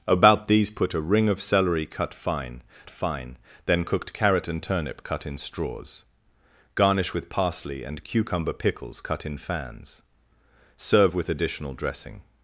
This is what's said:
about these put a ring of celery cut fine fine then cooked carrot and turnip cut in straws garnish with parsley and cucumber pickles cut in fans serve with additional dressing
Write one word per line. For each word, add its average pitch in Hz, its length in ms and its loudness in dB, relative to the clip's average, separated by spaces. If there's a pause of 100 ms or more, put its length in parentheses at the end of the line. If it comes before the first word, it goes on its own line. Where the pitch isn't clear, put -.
about 101 400 6
these 107 240 4
put - 220 -2
a 82 80 0
ring 107 280 2
of 98 120 -2
celery 90 440 2
cut - 280 -6
fine 64 500 -6 (260)
fine 67 480 -6 (260)
then 87 200 4
cooked - 280 -2
carrot 98 360 2
and 82 120 -4
turnip 82 420 -4
cut - 220 -6
in 71 120 -8
straws - 680 -8 (720)
garnish 98 380 4
with 85 160 -4
parsley 82 540 -2
and 73 200 -8
cucumber 87 500 0
pickles - 460 -2
cut - 260 -6
in 73 120 -6
fans 67 640 -10 (760)
serve 98 380 4
with 87 140 -2
additional 78 440 -4
dressing 65 480 -8 (220)